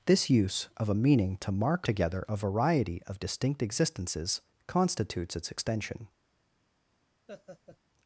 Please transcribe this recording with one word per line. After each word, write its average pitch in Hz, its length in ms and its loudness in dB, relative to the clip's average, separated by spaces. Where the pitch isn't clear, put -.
This - 240 4
use 107 360 4
of 107 120 0
a 101 60 2
meaning 107 460 4
to - 100 -2
mark 120 360 2
together 92 440 0
a 107 100 -4
variety 110 680 0
of 95 120 -10
distinct - 420 -4
existences 98 800 -2
constitutes 107 680 -2
its - 140 -8
extension. - 560 -6